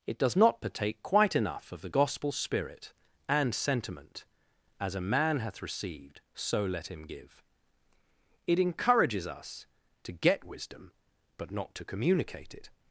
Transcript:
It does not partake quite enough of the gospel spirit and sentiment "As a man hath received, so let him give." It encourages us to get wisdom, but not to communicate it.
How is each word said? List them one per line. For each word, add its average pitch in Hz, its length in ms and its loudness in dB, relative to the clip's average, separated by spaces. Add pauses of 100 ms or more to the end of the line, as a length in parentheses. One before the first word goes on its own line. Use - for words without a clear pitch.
It 117 100 -4
does 127 180 2
not 214 260 6
partake - 420 -2
quite 202 320 4
enough 92 360 0
of 143 100 -8
the - 80 -8
gospel 143 440 2
spirit - 640 -4 (340)
and 147 260 2
sentiment 101 720 -4 (540)
"As 95 160 -2
a 95 60 -2
man 135 400 0
hath 110 200 -6
received, - 600 -8 (120)
so - 320 -2
let 90 220 -2
him 78 200 -10
give." 78 380 -14 (1040)
It 170 120 4
encourages 175 680 4
us 76 400 -12 (380)
to - 80 -8
get 160 320 2
wisdom, - 480 -12 (460)
but 82 120 -6
not 98 240 -4
to - 100 -10
communicate 117 680 -2
it. - 160 -16 (200)